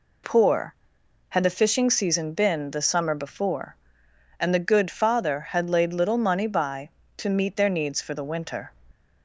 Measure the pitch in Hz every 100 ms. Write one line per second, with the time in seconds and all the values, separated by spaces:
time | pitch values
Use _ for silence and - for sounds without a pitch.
0 | _ _ - 233 196 117 - _ _ _
1 | _ _ _ 185 180 - 214 - 247 -
2 | 185 165 156 160 208 160 143 151 143 175
3 | 165 151 143 - 196 143 - - _ _
4 | _ _ _ _ 175 180 175 214 175 -
5 | 220 240 175 143 151 175 175 175 170 175
6 | 175 240 214 180 220 202 143 135 147 _
7 | _ - 202 196 196 196 202 175 147 139
8 | - 147 139 165 165 113 131 _ - _
9 | _ _